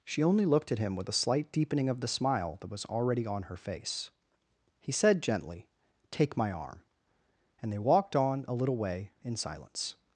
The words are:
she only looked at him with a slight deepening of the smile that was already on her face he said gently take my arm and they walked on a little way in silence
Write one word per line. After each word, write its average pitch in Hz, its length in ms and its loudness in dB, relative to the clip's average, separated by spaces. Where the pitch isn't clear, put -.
she - 200 0
only 196 220 6
looked 151 260 4
at 117 80 0
him 101 160 0
with 92 120 -4
a - 160 -2
slight 143 280 0
deepening 147 380 2
of 127 120 -2
the 123 60 -2
smile 117 540 0
that 95 100 -10
was 101 140 -8
already 120 400 0
on 101 180 -4
her 90 140 -10
face - 540 -8
he - 120 -8
said 202 300 4
gently 87 460 -4
take - 260 0
my 107 160 0
arm 71 300 -10
and 113 100 -4
they 101 80 -4
walked 156 360 2
on 135 320 2
a 123 80 -2
little 127 220 0
way 98 340 -4
in 120 140 -4
silence - 580 -8